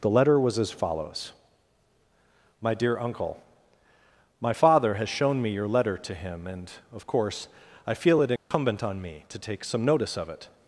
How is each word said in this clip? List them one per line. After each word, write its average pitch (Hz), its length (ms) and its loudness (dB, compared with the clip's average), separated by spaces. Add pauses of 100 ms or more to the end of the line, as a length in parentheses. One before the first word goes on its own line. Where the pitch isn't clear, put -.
The 107 80 2
letter 139 300 6
was 120 180 2
as 110 140 -2
follows: 80 600 -6 (1300)
"MY 113 140 0
DEAR 120 220 2
UNCLE, 110 480 -6 (960)
My 117 120 0
father 127 460 6
has 107 140 -2
shown 139 320 0
me 113 80 0
your 104 180 -2
letter 110 300 2
to - 180 -10
him, 85 320 -10
and, 90 240 -10 (220)
of 110 120 -14
course, - 440 -2 (360)
I 113 80 -4
feel 165 280 4
it 131 100 2
incumbent 123 500 -2
on 98 200 -6
me 80 260 -12
to - 120 -14
take 104 260 -8
some 113 180 -4
notice 135 340 0
of 82 120 -6
it. - 180 -14 (200)